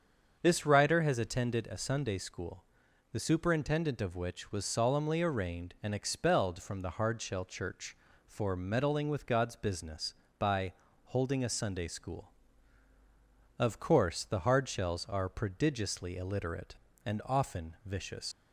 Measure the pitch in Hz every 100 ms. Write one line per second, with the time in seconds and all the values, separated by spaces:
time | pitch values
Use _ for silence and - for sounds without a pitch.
0 | _ _ _ _ 165 170 151 143 143 170
1 | 151 120 110 131 123 117 - 98 - 135
2 | 127 95 - - 87 90 _ _ _ _
3 | _ 117 - 160 175 160 139 156 160 120
4 | 95 90 90 - - 104 - - 117 143
5 | 151 160 170 127 90 85 87 - 107 104
6 | - - 160 170 95 87 - 98 92 -
7 | 110 117 - 95 92 - 92 - - -
8 | _ - _ - 104 90 92 117 143 147
9 | 147 147 - 117 120 - 107 92 80 78
10 | - - _ _ 104 95 95 - _ _
11 | - 127 131 135 123 - 110 90 85 -
12 | - 85 - _ _ _ _ _ _ -
13 | - _ _ _ _ - 120 - - 156
14 | 87 - - 104 123 135 131 - 90 85
15 | - 98 95 - 104 90 151 123 98 -
16 | 87 90 92 101 85 85 - - _ _
17 | 104 107 - 135 135 90 82 82 98 95
18 | - - - - _